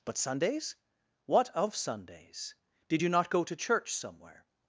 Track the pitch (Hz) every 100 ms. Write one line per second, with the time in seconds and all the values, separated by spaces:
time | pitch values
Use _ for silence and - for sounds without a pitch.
0 | - 110 135 139 180 302 - - _ _
1 | _ _ - 196 247 165 214 - - 107
2 | 90 85 80 - - - _ _ _ 160
3 | 175 175 170 180 165 156 - 233 - -
4 | 110 85 82 76 _ _